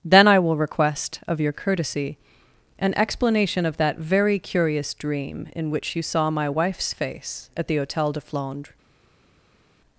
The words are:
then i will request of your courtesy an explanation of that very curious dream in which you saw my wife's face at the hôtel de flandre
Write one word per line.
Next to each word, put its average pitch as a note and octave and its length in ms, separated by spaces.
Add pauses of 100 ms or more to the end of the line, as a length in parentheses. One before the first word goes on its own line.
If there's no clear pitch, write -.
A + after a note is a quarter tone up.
then F#3+ 240
i G3+ 120
will E3 180
request D3+ 680
of D#3+ 120
your D3 120
courtesy D3+ 640 (640)
an G3 160
explanation G#3+ 680
of D#3 120
that D3+ 220
very G3 400
curious D#3 560
dream D3 600
in D#3+ 140
which D3+ 260
you E3 60
saw D#3 300
my D3+ 180
wife's E3 440
face - 640
at E3 120
the D#3 100
hôtel D3+ 360
de C#3+ 80
flandre C#3+ 500 (1300)